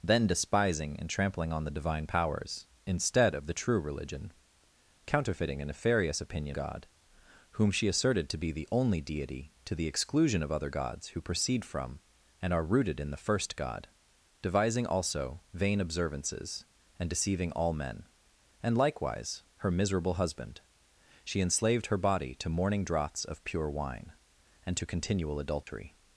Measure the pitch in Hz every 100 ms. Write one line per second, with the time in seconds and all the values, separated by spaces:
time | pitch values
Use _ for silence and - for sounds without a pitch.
0 | 85 117 107 87 - 101 101 78 76 73
1 | 82 - 98 90 82 78 76 73 78 78
2 | 78 85 82 - - - - _ - 90
3 | - 127 110 71 73 - - 113 73 71
4 | 71 71 92 - _ _ _ _ _ _
5 | - 147 127 90 78 69 71 73 113 117
6 | 85 73 71 82 71 69 71 65 - _
7 | _ - - - _ - 104 95 104 -
8 | 131 110 73 78 82 76 - 120 127 87
9 | 71 76 65 65 73 _ - 82 80 -
10 | - 147 160 98 73 76 71 69 64 -
11 | - 85 - 87 - 127 - 71 64 65
12 | _ _ _ _ 90 85 80 120 107 69
13 | 73 73 - 104 - - 65 50 - _
14 | _ _ _ _ 92 98 113 117 120 92
15 | 90 76 65 78 _ 87 98 101 87 82
16 | 85 71 71 - - - - _ _ -
17 | 85 78 - 92 87 - 85 78 67 52
18 | - _ _ _ _ _ 120 117 143 -
19 | 71 55 - - _ _ 101 87 101 95
20 | 87 87 87 - 57 - _ _ _ _
21 | _ - - 101 90 - 110 117 - 101
22 | 98 95 65 - 82 82 95 101 85 80
23 | 73 - - 80 - 85 78 73 69 57
24 | 50 - _ _ _ _ - 87 - 85
25 | - 101 78 73 71 73 - 52 - -
26 | _